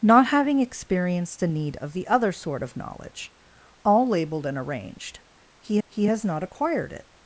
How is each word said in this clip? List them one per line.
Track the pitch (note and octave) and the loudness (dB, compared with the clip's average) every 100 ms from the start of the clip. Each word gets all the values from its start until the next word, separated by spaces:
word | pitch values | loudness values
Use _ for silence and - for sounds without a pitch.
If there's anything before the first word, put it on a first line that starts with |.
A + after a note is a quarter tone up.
Not | G#3+ A#3 B3 | 8 8 8
having | C#4+ C#4+ C#4 | 2 2 2
experienced | B3 - - F3+ F3+ F3 F3 - | 0 -4 -2 -2 0 -2 -4 -4
the | F3 | -2
need | D#3 D3+ - | -2 -4 -6
of | C#3+ | -8
the | F3 - | -8 0
other | B3 A3 | 0 0
sort | E3+ E3 C#3 | -2 -8 -6
of | B2+ - | -8 -10
knowledge, | - - - - - _ _ - - _ | -12 -12 -16 -16 -18 _ _ -20 -20 _
all | G#3 G#3+ B3+ | 4 4 4
labeled | F#3 D#3 D#3 C#3 | 0 -2 -4 -6
and | C#3 | -6
arranged, | C3 C3 G2+ - - - _ _ _ _ | -6 -8 -10 -14 -16 -18 _ _ _ _
he | - G#3 - | -2 -2 -2
he | - | -2
has | G#3 A3 | 0 0
not | G#3 D#3 | -2 -4
acquired | F3+ - D#4 C#4+ - | -6 -4 -2 -2 -4
it. | - - _ | -12 -18 _